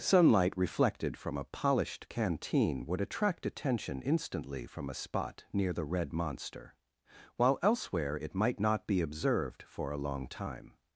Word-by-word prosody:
Sunlight 110 - +7
reflected 90 -1 +1
from 75 - -5
a 70 - -3
polished - - 0
canteen - - 0
would 90 +4 -1
attract 200 - 0
attention 120 - -2
instantly 70 +1 -2
from - - -7
a - - -7
spot - - -4
near 95 -3 +1
the 80 -1 -3
red 85 +3 -2
monster, 80 -5 -5 0.6
while 130 +3 +4
elsewhere 85 - +2
it 75 +1 -7
might 110 +4 +1
not 110 +1 +2
be 100 -4 +3
observed 75 -2 0
for 70 - -6
a 75 - -3
long 70 -2 -3
time. - - -8
90 Hz, 155 wpm, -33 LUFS, 75-110 Hz, 0.6 s, Sunlight